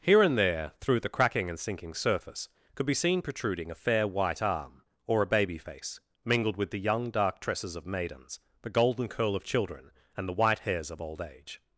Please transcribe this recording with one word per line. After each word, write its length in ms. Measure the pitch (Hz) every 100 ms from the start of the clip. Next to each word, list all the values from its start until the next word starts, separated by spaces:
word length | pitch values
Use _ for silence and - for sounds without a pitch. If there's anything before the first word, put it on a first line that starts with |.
Here 200 | - 208
and 120 | 190
there, 380 | 123 95 80 78 _
through 200 | - 120
the 80 | 104
cracking 380 | - 123 113 90
and 120 | 85
sinking 340 | - 95 85
surface, 560 | - 120 95 - - - _ _
could 140 | - 135
be 80 |
seen 260 | 135 175 180
protruding 480 | 151 - 113 87 82
a 60 |
fair 320 | 82 - 110 107
white 340 | 95 92 82
arm, 400 | 107 82 65 67 _ _
or 160 | - 110
a 60 | 98
baby 320 | 110 98 82
face, 420 | - 69 - - _ _
mingled 320 | 113 120 110
with 160 | 98 98
the 80 | 107
young, 320 | 101 110 120
dark 300 | 110 98 -
tresses 340 | - - 95
of 100 | 82
maidens, 540 | 82 95 85 65 65 - _ _
the 60 | 117
golden 400 | 117 120 123 113
curl 260 | - 110
of 80 | 98
children, 480 | - 127 98 73 67 _ _ -
and 120 | 92
the 40 |
white 280 | 92 110 107
hairs 280 | - 90 80
of 120 | 80
old 200 | 80 80
age. 400 | 80 65 - - _